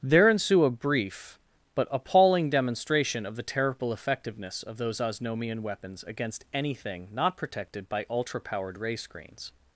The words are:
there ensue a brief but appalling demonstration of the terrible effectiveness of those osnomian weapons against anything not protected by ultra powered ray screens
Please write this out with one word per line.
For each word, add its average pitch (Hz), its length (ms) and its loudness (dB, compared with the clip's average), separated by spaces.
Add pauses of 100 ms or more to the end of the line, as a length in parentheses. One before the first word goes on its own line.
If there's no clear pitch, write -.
there 165 260 8
ensue 196 340 6
a 135 80 6
brief 120 680 -4 (380)
but 127 160 0
appalling 180 580 4
demonstration 131 760 0
of 107 100 -8
the 120 80 -8
terrible 131 500 -2
effectiveness 104 680 -6
of 113 140 -12
those 113 220 -4
osnomian 113 640 -4
weapons 98 440 -10
against 110 380 -8 (100)
anything 120 600 -6
not 151 240 -2
protected 101 500 -8
by 104 220 -4
ultra 120 320 -4
powered 95 360 -6
ray 113 180 -4
screens - 560 -16 (240)